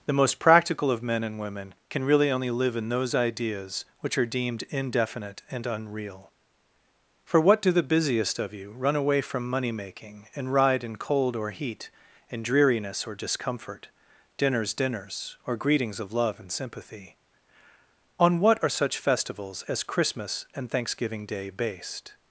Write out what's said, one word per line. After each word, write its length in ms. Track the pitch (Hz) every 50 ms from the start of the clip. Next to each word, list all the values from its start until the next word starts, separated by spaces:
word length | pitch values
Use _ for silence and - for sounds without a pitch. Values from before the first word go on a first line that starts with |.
| _
The 60 | - 143
most 260 | 139 139 127 - _
practical 500 | - 165 165 170 165 - 165 - 151 135
of 140 | 123 113 117
men 200 | 117 117 113 113
and 160 | 110 107 107
women 360 | 107 104 101 101 98 98 - _ _ _
can 120 | - 139 131
really 280 | 135 147 143 147 143
only 180 | 131 127 131 123
live 260 | 117 123 127 127 113
in 140 | 117 110 113
those 240 | 120 127 131 123 131
ideas 720 | 131 120 117 113 - 120 113 107 98 95 95 - - - _ _ _
which 180 | - 139 -
are 80 | 139 123
deemed 380 | 117 120 127 123 123 120 113 - -
indefinite 720 | - 135 135 131 117 123 113 - - 120 104 101 101 - _ -
and 160 | 143 123 117
unreal. 640 | 123 113 107 110 107 104 107 104 101 95 95 95 - _ _ _ _ _ _ _ _ _ _ _ _ _ _ _ _ _ _ _
For 160 | - - 160
what 220 | 156 180 214 214
do 100 | - 185
the 120 | 170 175 147
busiest 560 | 127 156 165 160 147 123 113 104 - - -
of 120 | 110 95
you 220 | 107 98 98 101 107
run 200 | 127 127 139 151
away 260 | 147 139 143 143 143
from 260 | 131 - - 127 120
money 240 | 123 127 131 127 120
making, 560 | 113 107 101 98 - - - 107 104 104 104 - -
and 160 | 147 131 131
ride 320 | 135 139 135 135 131 127 123
in 120 | 113 110
cold 400 | - - - 147 139 131 127 120
or 160 | 117 107 104
heat, 400 | 98 - - 123 107 _ - - _ _ - - _ _ _ _
in 100 | 127 117
dreariness 640 | 113 120 127 143 143 135 120 110 104 98 92 - -
or 80 | 113 104
discomfort, 760 | 98 110 98 - - - 127 123 120 - - 101 - - - _ _ _ _ _ _ _ _ _
dinners 360 | - 139 135 131 117 110 104 -
dinners, 640 | - 135 131 120 101 98 101 - - - - - _ _
or 100 | - 120
greetings 440 | 110 - 143 151 143 131 110 101 104
of 140 | 104 95 107
love 260 | 117 117 113 98 -
and 120 | 101 92
sympathy? 680 | - - 135 117 - - - - 113 104 95 90 _ _ _ _ _ _ _ _ _ _ _ - _ _ _ _ _ _ _ _ _ -
On 200 | 175 175 175 170
what 220 | 180 220 226 - -
are 60 | 143
such 280 | - - 147 131 -
festivals 680 | - - 143 131 - - - 104 104 101 95 95 - -
as 160 | - 135 - -
Christmas 640 | - - 175 156 - - 123 104 95 - - - _ _
and 160 | 147 127 117
Thanksgiving 560 | - 127 120 - - - 123 107 110 107 104
Day 240 | 98 107 98 98 98
based? 600 | 92 101 120 113 95 87 - - - - _ - - _ _ _